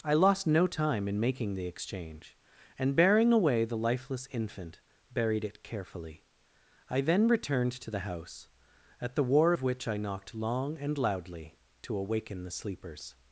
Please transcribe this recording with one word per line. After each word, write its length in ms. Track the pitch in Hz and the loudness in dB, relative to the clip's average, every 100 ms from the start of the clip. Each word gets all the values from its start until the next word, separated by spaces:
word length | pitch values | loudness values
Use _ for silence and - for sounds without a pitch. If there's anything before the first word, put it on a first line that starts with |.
I 100 | 151 | 2
lost 340 | 156 190 190 160 | 4 4 4 2
no 180 | 156 | 4
time 420 | 180 - 151 113 101 | 4 0 0 0 0
in 120 | 104 | 0
making 340 | 117 131 107 | 0 0 -4
the 140 | 95 90 | -2 -6
exchange, 680 | - - 95 80 78 - _ _ - - - | -8 -8 -8 -8 -12 -18 _ _ -20 -20 -4
and 160 | 135 | 0
bearing 360 | 139 180 214 233 | 4 6 6 6
away 340 | 233 165 120 | 6 4 4
the 120 | 113 113 | 2 0
lifeless 500 | 113 127 - 127 - | 0 0 -2 -8 -6
infant, 480 | 120 110 - 85 - _ _ _ | -4 -4 -6 -12 -12 _ _ _
buried 320 | 120 113 110 | -2 0 0
it 180 | 104 - | -2 -10
carefully. 600 | - 110 92 90 82 80 _ _ _ _ _ _ _ | -8 -8 -8 -10 -10 -14 _ _ _ _ _ _ _
I 120 | 131 | -2
then 260 | 139 180 226 | 2 4 4
returned 460 | 233 - 131 123 | 2 2 0 0
to 180 | 123 - | -2 -6
the 80 | 104 | -6
house, 500 | 95 85 82 - - _ _ _ _ _ | -4 -8 -8 -18 -20 _ _ _ _ _
at 160 | 123 | -4
the 80 | - | -2
war 300 | 127 143 165 | 4 4 4
of 120 | 170 | 2
which 260 | 127 127 - | 0 -2 -4
I 80 | 107 | -2
knocked 380 | 104 98 - | -2 -6 -8
long 440 | 110 110 123 135 143 | -6 -4 -2 -4 -6
and 180 | 143 143 | -4 0
loudly, 600 | 117 95 87 85 78 _ _ _ | 0 0 -4 -12 -12 _ _ _
to 140 | - 104 | -6 -4
awaken 480 | 98 110 110 95 | -2 -2 -4 -10
the 60 | 90 | -8
sleepers. 640 | - 104 92 87 76 - - _ | -8 -8 -8 -12 -12 -16 -18 _